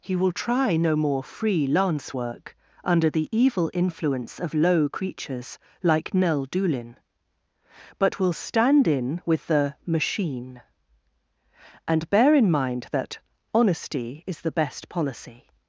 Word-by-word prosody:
He 185 0 -3
will 185 +1 +2
try 240 0 0
no 160 -1 +2
more 145 -3 0
free 185 -4 -1
lance 150 -3 0
work 120 -2 -7 0.3
under 165 -3 +3
the 155 0 -1
evil 220 -8 +3
influence 165 -8 -2
of 170 -3 -5
low 160 -1 +3
creatures 140 -8 -7 0.2
like 160 -3 +1
Nell 165 -7 +2
Doolin, 135 -8 -2 1.0
but 195 - +1
will 185 -2 +2
stand 255 - +3
in 145 +3 0
with 160 -2 0
the 145 -2 +1
"machine," 140 - -2 1.3
and 160 0 0
bear 250 +9 +6
in 225 - +5
mind 130 -5 -1
that - - -3 0.3
honesty 160 - 0
is 185 -4 -7
the 165 - -2
best 155 -2 -3
policy. 135 -7 -6
160 Hz, 135 wpm, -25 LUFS, 140-185 Hz, 1.3 s, bear